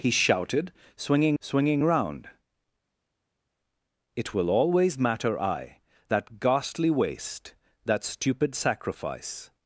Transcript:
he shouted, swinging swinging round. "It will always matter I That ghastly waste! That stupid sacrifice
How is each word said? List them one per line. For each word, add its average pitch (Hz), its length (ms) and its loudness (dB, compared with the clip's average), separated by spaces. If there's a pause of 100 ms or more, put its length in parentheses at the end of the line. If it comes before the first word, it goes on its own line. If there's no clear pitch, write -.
he 131 80 2
shouted, 120 640 0 (220)
swinging 147 440 2
swinging 143 440 0
round. 117 480 0 (1800)
"It - 200 -6
will 90 160 2
always 170 480 2
matter 117 420 0
I 78 400 -4 (280)
That 107 320 -2
ghastly 139 500 0
waste! - 640 -2 (300)
That 107 180 0
stupid 135 540 -2
sacrifice - 960 -6 (140)